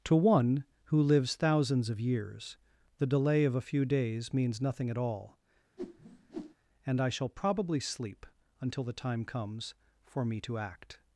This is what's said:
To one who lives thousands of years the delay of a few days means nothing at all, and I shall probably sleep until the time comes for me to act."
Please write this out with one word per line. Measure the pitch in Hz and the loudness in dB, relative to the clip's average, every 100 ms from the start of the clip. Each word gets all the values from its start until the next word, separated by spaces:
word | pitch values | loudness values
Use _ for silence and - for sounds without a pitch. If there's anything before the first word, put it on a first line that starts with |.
To | - | 4
one | 160 202 190 120 139 - _ | 4 6 6 6 2 -2 _
who | - 156 | 0 2
lives | 147 147 127 | 6 6 4
thousands | - 160 156 131 131 113 | 0 2 2 2 0 0
of | 104 | -2
years | 120 120 101 104 - - _ _ _ _ | -2 -2 -4 -12 -16 -18 _ _ _ _
the | |
delay | 135 139 143 151 | 0 2 4 4
of | 143 | 4
a | 123 | 2
few | - 143 | -2 -2
days | 135 139 117 113 117 | 2 2 0 -4 -2
means | 131 123 110 | 0 0 0
nothing | 135 - 123 | -4 -2 -4
at | 117 | -2
all, | 123 104 101 _ _ _ _ - - - - - _ 320 - _ _ _ | -2 -4 -10 _ _ _ _ -12 -12 -12 -20 -20 _ -14 -14 _ _ _
and | - 127 | -6 -2
I | 127 | -2
shall | - 127 | -4 -6
probably | - 196 202 175 151 | -4 -2 -2 -2 -4
sleep | - - 113 - - _ _ _ | -4 -8 -8 -10 -20 _ _ _
until | 131 143 | -6 -4
the | 120 | -6
time | 117 131 117 | -6 -4 -4
comes | 110 123 104 110 - - _ _ | -4 -6 -8 -8 -12 -16 _ _
for | _ 139 | _ -4
me | 117 110 | -2 -4
to | - 113 | -6 -6
act." | 104 92 - - _ | -6 -12 -20 -20 _